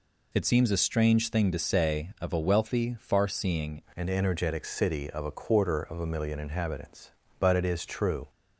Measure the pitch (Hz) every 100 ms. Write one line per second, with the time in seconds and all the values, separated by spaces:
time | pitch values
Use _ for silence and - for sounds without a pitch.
0 | _ _ _ 104 - 123 123 98 - 113
1 | 113 113 - 113 101 85 - 95 80 76
2 | 85 - 87 85 80 101 107 123 120 117
3 | - 98 101 - 92 82 78 76 _ -
4 | 87 95 95 87 82 78 - - 98 78
5 | 71 78 73 - - 110 92 78 - 85
6 | 82 80 76 73 76 82 85 69 - -
7 | - _ _ _ 92 90 90 87 - -
8 | 101 73 65 _ _